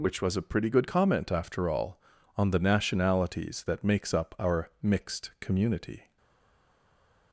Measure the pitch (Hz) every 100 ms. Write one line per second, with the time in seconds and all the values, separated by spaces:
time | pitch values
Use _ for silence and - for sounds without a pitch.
0 | 95 - 95 95 - 110 110 127 123 175
1 | 196 107 - 87 - - 87 65 57 -
2 | _ _ _ - 101 90 95 104 - 101
3 | 92 92 87 - 82 - - 82 101 101
4 | - 82 82 - 90 85 82 _ 104 95
5 | - - - _ - 95 110 98 - -
6 | _ _ _ _ _ _ _ _ _ _
7 | _ _ _